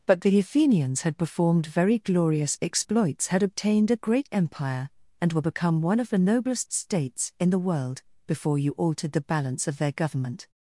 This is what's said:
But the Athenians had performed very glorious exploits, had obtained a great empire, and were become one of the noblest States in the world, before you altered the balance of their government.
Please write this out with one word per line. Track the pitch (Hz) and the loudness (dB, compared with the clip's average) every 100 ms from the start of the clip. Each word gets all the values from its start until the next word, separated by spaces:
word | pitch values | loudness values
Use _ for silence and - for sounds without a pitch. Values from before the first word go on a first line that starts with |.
But | - 180 | 2 2
the | 202 202 | 4 2
Athenians | 185 285 302 190 131 131 | 2 2 4 4 2 -2
had | 165 151 | -4 -2
performed | 165 - 170 170 | -4 0 2 2
very | 156 170 185 233 | 2 0 2 2
glorious | - 180 165 156 147 - | 0 2 2 0 -2 -4
exploits, | 165 - - 220 180 - - | -4 -4 -2 0 0 -2 -2
had | 185 | 0
obtained | 196 - 208 214 214 | 0 -2 0 2 2
a | |
great | 240 - 240 285 | 0 0 -2 0
empire, | 208 165 - 135 131 135 - - _ | -2 -2 -2 -4 -4 -8 -12 -20 _
and | 175 | 0
were | 160 | 0
become | 151 - 175 160 | -2 -2 0 2
one | 165 220 | 2 0
of | 240 | 0
the | 196 | 2
noblest | 185 240 247 247 - | 2 2 0 -4 -4
States | - - - 131 - - _ | -8 -4 -2 -2 -6 -10 _
in | 180 | 0
the | 190 | 2
world, | 185 160 127 127 _ - - | 0 -2 -4 -8 _ -20 -6
before | 160 156 143 | -4 0 0
you | 143 | 0
altered | - 170 151 160 | 0 -2 -2 -4
the | 160 | -4
balance | - 156 135 127 - | -2 -4 -2 -4 -6
of | 143 | -2
their | 147 | -4
government. | - 160 135 127 127 - _ | -2 -4 -2 -4 -8 -16 _